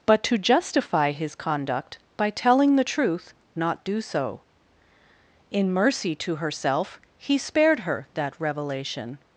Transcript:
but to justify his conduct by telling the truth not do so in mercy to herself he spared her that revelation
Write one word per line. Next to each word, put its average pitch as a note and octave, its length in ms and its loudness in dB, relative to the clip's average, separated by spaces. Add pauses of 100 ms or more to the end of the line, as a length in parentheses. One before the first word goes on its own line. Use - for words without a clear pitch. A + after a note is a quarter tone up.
but G#3+ 180 6
to A#3+ 140 0
justify G3 720 2
his D3 240 -6
conduct C#3 640 -4 (180)
by G#3 120 -2
telling C4+ 460 4
the C4+ 80 4
truth G#3+ 520 -2 (240)
not E3 280 -4
do G#3 160 -4
so C3 400 -4 (1080)
in G3 200 2
mercy F#3 440 0
to D#3+ 220 -6
herself D3+ 640 -4 (180)
he C#4 200 -2
spared D#4 440 2
her C#3 340 -6
that C#3+ 240 -4
revelation C#3+ 800 -6 (180)